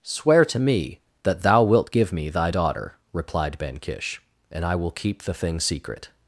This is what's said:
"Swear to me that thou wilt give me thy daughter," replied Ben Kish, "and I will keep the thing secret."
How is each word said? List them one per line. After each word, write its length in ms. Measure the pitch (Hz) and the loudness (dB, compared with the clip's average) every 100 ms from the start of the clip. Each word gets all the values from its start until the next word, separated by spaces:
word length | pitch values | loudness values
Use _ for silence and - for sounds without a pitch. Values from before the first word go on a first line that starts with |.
"Swear 400 | - - 151 160 | -10 -2 4 6
to 120 | 156 - | 4 2
me 420 | 131 113 71 - _ _ | 0 0 -2 -10 _ _
that 220 | 98 87 | -4 0
thou 180 | 98 113 | 4 6
wilt 300 | 107 113 - | 6 4 4
give 200 | 117 107 | 0 0
me 200 | 85 76 | -2 -4
thy 180 | 82 82 | -2 0
daughter," 480 | 90 80 71 - _ _ | 0 -2 -2 -10 _ _
replied 460 | 87 80 85 73 69 | -8 -4 -4 -4 -4
Ben 220 | 73 67 | -8 -8
Kish, 420 | - 65 - - _ _ _ | -10 -8 -10 -12 _ _ _
"and 140 | 82 | -6
I 120 | 85 | -2
will 160 | 87 85 | -2 -4
keep 320 | - 104 101 | -4 -6 -4
the 100 | - | -8
thing 260 | 87 85 82 | -6 -4 -2
secret." 500 | - 85 - 52 - _ | -4 -6 -8 -14 -16 _